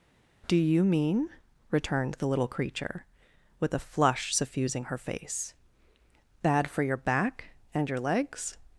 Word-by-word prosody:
'Do 175 - +5
you 165 +2 +5
mean,' 185 - +3 0.4
returned 140 -4 0
the 140 - -3
little 135 -2 +2
creature, - - -5 0.5
with - - 0
a - - +1
flush - - +2
suffusing 130 -2 0
her 125 - -5
face, - - -5 0.9
'bad 145 -2 +4
for 150 - 0
your 135 -1 +1
back 135 - 0 0.3
and 150 -1 0
your 130 -2 -1
legs? 230 - -1
145 Hz, 135 wpm, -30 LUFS, 130-165 Hz, 0.9 s, Do